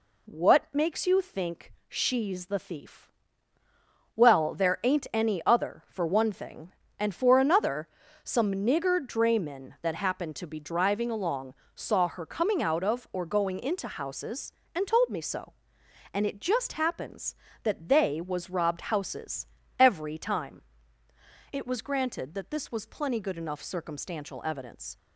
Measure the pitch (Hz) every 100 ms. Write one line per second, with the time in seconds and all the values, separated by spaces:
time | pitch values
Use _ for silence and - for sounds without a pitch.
0 | _ _ - 156 180 277 - 285 320 -
1 | 359 381 - 196 175 170 - - _ -
2 | - 254 208 180 175 202 - 151 - -
3 | _ _ _ _ _ _ _ _ _ _
4 | _ - 240 180 156 160 185 - 247 294
5 | - 220 226 190 - 233 127 165 _ -
6 | 170 196 226 - 127 - 175 _ _ -
7 | 208 - 254 254 269 381 - 143 160 _
8 | - - - 247 214 196 208 311 359 359
9 | 262 226 226 226 151 135 131 - 165 160
10 | 190 185 165 151 165 156 151 170 190 208
11 | 240 226 185 135 135 - _ - - 202
12 | 175 - 160 - 359 392 185 160 190 247
13 | - 185 165 208 196 185 269 370 220 -
14 | 139 - 156 254 - _ _ 339 392 466
15 | 494 190 - 120 - _ _ _ _ -
16 | - 196 208 202 - 466 - - 320 -
17 | 143 - - - - - 220 190 165 285
18 | 170 151 180 180 175 180 170 170 - 208
19 | 190 - - - - _ _ - 262 170
20 | 151 156 - 185 139 90 _ _ _ _
21 | _ _ - - - 285 240 247 - 277
22 | 254 180 139 185 185 302 - 226 - -
23 | 285 233 190 165 165 151 - 180 160 147
24 | - 165 147 131 156 143 123 - - -
25 | _